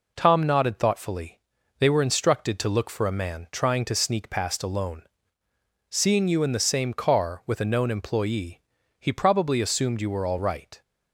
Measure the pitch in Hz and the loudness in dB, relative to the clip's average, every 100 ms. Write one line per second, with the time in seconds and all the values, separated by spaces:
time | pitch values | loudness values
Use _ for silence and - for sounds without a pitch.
0 | _ - 175 165 156 143 127 107 113 101 | _ 2 4 4 4 2 2 0 0 0
1 | - 90 82 _ _ _ _ _ 135 147 | -6 -8 -10 _ _ _ _ _ 2 2
2 | 135 - 170 147 - 101 110 104 - - | 0 0 2 0 -2 -2 0 0 -2 -2
3 | 104 98 90 82 85 - 131 123 120 110 | -2 0 -4 -6 -12 -2 0 0 -2 -2
4 | - 113 - - 90 - 95 98 95 80 | -2 -2 -4 -4 -4 -4 -4 -4 -4 -8
5 | _ _ _ _ _ _ _ _ _ - | _ _ _ _ _ _ _ _ _ -2
6 | 196 202 190 165 147 120 - 139 127 117 | 2 2 2 2 2 0 0 0 -2 -2
7 | - 123 87 90 - 113 107 120 123 107 | 2 2 2 -8 -6 -2 0 0 0 -2
8 | - 113 104 113 87 - _ _ _ _ | -2 -2 0 -2 -6 -14 _ _ _ _
9 | - - 190 196 156 127 107 - 127 117 | -6 2 2 4 2 0 0 0 0 0
10 | 104 98 92 92 98 76 - - _ _ | -2 -2 -2 0 -2 -4 -10 -20 _ _
11 | _ | _